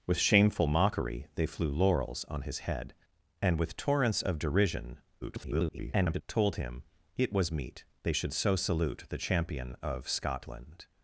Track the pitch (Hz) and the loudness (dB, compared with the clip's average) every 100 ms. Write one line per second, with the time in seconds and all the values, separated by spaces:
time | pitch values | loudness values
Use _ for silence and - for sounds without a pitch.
0 | - 87 - 101 104 - 76 78 101 - | 0 2 6 6 6 4 2 4 4 2
1 | 60 58 - - 80 - 80 71 95 80 | -4 -4 -6 -2 -2 0 -2 4 4 4
2 | 58 64 - 73 67 - - 67 60 - | 0 -6 -6 -6 -4 -6 -4 -4 -6 -14
3 | _ _ _ _ 95 82 80 - - 143 | _ _ _ _ 0 2 0 -2 0 2
4 | 123 104 - 80 76 85 98 67 58 - | 2 0 -2 0 2 4 2 0 -8 -14
5 | _ _ 58 - - 71 85 - 55 - | _ _ -10 -8 -4 0 0 -2 -2 0
6 | 90 78 - - 104 85 64 62 - _ | 0 -2 -4 0 0 0 -6 -8 -16 _
7 | _ - 127 101 87 78 60 - - _ | _ -4 0 2 0 -2 -6 -12 -20 _
8 | 85 80 76 - 107 95 - 82 80 58 | -4 -2 -2 -2 0 0 0 0 0 -2
9 | - 73 - 90 82 71 64 64 78 65 | -8 -8 0 0 0 -4 -6 -6 -6 -6
10 | - - 73 67 - 57 67 80 - _ | -6 -4 -4 -6 -8 -12 -14 -20 -20 _